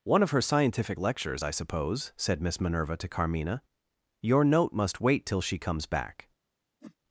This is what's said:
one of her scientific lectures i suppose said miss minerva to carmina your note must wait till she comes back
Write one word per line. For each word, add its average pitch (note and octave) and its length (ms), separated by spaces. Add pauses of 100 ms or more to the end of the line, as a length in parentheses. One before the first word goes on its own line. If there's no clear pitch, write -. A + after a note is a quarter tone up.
one E3+ 200
of F3 80
her C#3 100
scientific B2 580
lectures E2 460
i D2+ 80
suppose E2 680
said F2+ 240
miss E2+ 220
minerva E2 360
to F2 120
carmina E2 540 (580)
your C3 240
note D3+ 260
must G2+ 300
wait B2+ 240
till F#2+ 160
she F#2 160
comes E2 300
back - 420 (840)